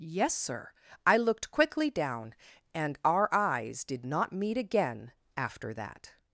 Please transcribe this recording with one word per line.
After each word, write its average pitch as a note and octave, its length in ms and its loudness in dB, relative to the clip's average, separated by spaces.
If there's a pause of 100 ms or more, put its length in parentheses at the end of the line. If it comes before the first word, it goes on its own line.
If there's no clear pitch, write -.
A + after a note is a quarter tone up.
"Yes, F3+ 300 0
sir." - 400 -6 (320)
I G3 120 8
looked A3+ 340 0
quickly D#4 400 2
down, A#2+ 420 -4 (400)
and D3+ 320 -2
our F#3 260 4
eyes B2+ 520 0
did B2 200 -6
not - 300 -2
meet G#3 240 -2
again C#3 560 0 (220)
after A#2 380 -4
that. - 400 -12 (200)